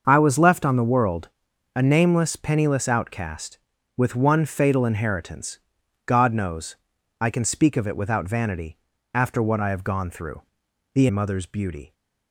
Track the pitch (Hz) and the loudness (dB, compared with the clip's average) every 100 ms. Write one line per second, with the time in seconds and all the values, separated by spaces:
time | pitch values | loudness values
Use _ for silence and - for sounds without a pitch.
0 | - 143 151 131 175 175 147 127 117 127 | 6 6 4 6 4 4 0 0 2 2
1 | 104 85 - _ _ _ _ 123 131 151 | 0 -2 -10 _ _ _ _ 0 4 4
2 | 175 170 160 - - 151 151 135 131 120 | 4 2 0 -4 -2 0 2 0 0 -2
3 | - - 82 78 - - _ _ _ - | -2 -8 -10 -10 -14 -18 _ _ _ -2
4 | 123 120 139 156 151 - 143 135 120 104 | -2 2 2 2 0 0 2 2 0 0
5 | 113 92 - 80 - - _ _ _ _ | -2 -4 -6 -14 -14 -16 _ _ _ _
6 | - 123 123 110 95 80 80 - _ _ | 0 2 4 2 -2 -6 -10 -18 _ _
7 | _ _ 117 131 113 - 156 127 104 82 | _ _ -4 -2 -4 2 2 2 -4 -4
8 | 101 110 87 117 113 85 80 - _ _ | -4 -4 -2 -4 -4 -6 -10 -16 _ _
9 | _ 123 127 127 110 107 101 95 95 95 | _ -2 -2 0 0 0 -2 -4 -4 -6
10 | 87 - 80 - _ _ _ _ _ 135 | -6 -10 -12 -12 _ _ _ _ _ 0
11 | 131 101 104 95 87 101 98 76 67 _ | 2 0 -4 -6 -6 -8 -8 -8 -18 _
12 | _ _ _ | _ _ _